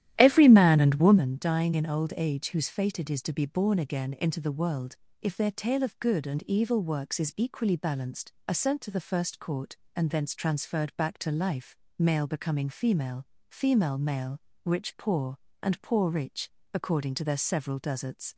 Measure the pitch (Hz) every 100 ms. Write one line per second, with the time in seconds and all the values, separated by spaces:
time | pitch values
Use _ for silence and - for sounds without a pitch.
0 | _ - 269 320 285 214 175 156 143 143
1 | 175 202 127 131 170 160 165 160 160 151
2 | 160 - 160 139 - 170 - - 202 190
3 | 151 143 - 147 143 - 208 196 147 135
4 | 131 139 170 160 147 143 170 139 127 -
5 | - _ 202 - 208 - 220 269 262 -
6 | 240 185 139 143 - 202 226 233 165 147
7 | 139 - 151 - 247 - 214 175 165 139
8 | 127 131 - _ - 180 269 285 - 185
9 | - 175 175 - - 135 135 - - -
10 | 165 156 147 - 165 151 - 165 151 -
11 | 160 - 160 151 190 131 - - - -
12 | 165 160 143 151 - 143 139 - 240 180
13 | 131 127 - - _ - 269 247 160 135
14 | 147 139 131 143 _ - 175 175 - -
15 | - 165 131 135 - _ 202 175 - 226
16 | 180 165 135 - - _ - 185 - 156
17 | 139 131 151 143 - 170 139 135 151 131
18 | 131 - -